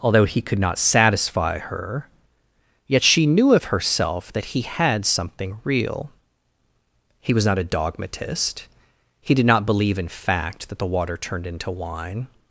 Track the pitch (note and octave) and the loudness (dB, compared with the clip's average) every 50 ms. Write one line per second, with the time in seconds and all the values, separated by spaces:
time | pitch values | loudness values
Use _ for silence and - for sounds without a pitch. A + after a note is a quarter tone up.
0 | - A#2+ G#2+ A2 G2+ F#2+ - A#2+ - - A#2 G2+ G2 F2 E2+ - - - - A#2+ | 2 4 6 6 4 4 2 -4 -2 -2 -2 0 0 0 0 2 2 4 4 6
1 | A2 A2 G2+ F#2 - - - F#2+ E2 E2 E2 D#2 - - - F2 F#2 F#2 A2+ C#3+ | 4 4 4 2 -2 -2 -2 -2 -2 -2 -4 -6 -8 -8 -10 -8 -8 -6 -8 -8
2 | - _ _ _ _ _ _ _ _ _ _ _ _ _ _ _ _ - C3+ B2+ | -8 _ _ _ _ _ _ _ _ _ _ _ _ _ _ _ _ 0 2 2
3 | - - - E3 D#3+ D3 D3+ G3 B3+ C#4 B3 F3 - - - F#2 - - - - | 4 4 4 4 4 4 6 6 6 6 6 4 4 0 -2 0 0 0 0 0
4 | F#2 D#2+ E2+ F2+ - - - A2 - - - B2+ A#2+ - - - E3+ D3+ A2+ G#2+ | 0 -2 -2 -6 -8 -6 -6 -6 -6 -2 -4 -4 -4 -4 -2 0 0 2 2 2
5 | G2 - - - F2+ F2+ _ - G2 F#2+ G2+ A2 - C#3 C#3 B2 - - - - | 2 0 0 0 -2 -6 _ -8 -8 -8 -8 -8 -4 -2 0 0 0 -2 -4 -8
6 | - D3 - _ _ _ _ _ _ _ _ _ _ _ _ _ _ _ _ _ | -8 -10 -14 _ _ _ _ _ _ _ _ _ _ _ _ _ _ _ _ _
7 | _ _ _ _ _ - B2 A2+ G#2 G#2+ G2 F#2+ F2+ F2 - E2 D#2 E2 - - | _ _ _ _ _ 0 0 2 2 2 2 0 -2 -2 -2 -2 -2 -4 -4 -6
8 | G2 - - - - - E3 - - - - - - _ _ _ _ _ _ _ | -10 -10 -10 -10 -8 -8 -4 -4 -4 -4 -4 -8 -18 _ _ _ _ _ _ _
9 | _ _ _ _ _ - C#3 C3 A#2+ A#2+ A#2 A2 G#2+ A2 G#2+ G2+ G#2 G2+ G2 F#2+ | _ _ _ _ _ 0 2 4 4 4 4 4 4 2 2 2 2 0 0 -2
10 | F2 E2+ - - - - F#2 F2 D#2 E2+ - - - - G2+ - G2+ F2+ F2+ F2+ | -4 -8 -10 -6 -2 -2 -2 0 -2 -6 -10 -12 -14 -14 -8 -6 -4 -2 -2 -2
11 | F2 F2 E2+ - - - F#2+ F2 F2 F2+ E2+ E2 - G2 F2+ F#2 E2+ E2 E2 E2 | -2 -4 -6 -8 -8 -8 -8 -8 -6 -8 -10 -8 -8 -8 -8 -6 -8 -8 -8 -8
12 | E2 F2+ G2 A2+ B2+ - _ _ _ _ | -8 -8 -8 -8 -10 -10 _ _ _ _